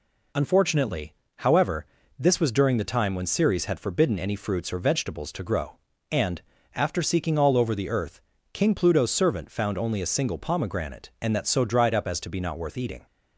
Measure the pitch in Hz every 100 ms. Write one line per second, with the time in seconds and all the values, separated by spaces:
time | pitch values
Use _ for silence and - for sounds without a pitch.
0 | _ _ _ 143 147 185 180 151 120 85
1 | 76 _ _ _ 123 165 110 78 - _
2 | _ - 143 - 151 113 139 123 101 123
3 | 104 92 90 - 156 90 - 90 101 90
4 | 156 95 95 101 - 92 - 92 113 160
5 | - 80 76 - 90 101 73 - _ _
6 | _ 151 98 87 _ _ _ - 143 -
7 | 156 170 165 151 143 127 113 101 90 107
8 | 80 - _ _ _ - 208 196 175 156
9 | 120 - 185 95 - - 104 95 113 107
10 | 87 - 131 80 - 175 107 92 76 60
11 | - _ 113 107 - 139 117 120 117 113
12 | 98 85 - 92 90 76 80 - 85 65
13 | _ _ _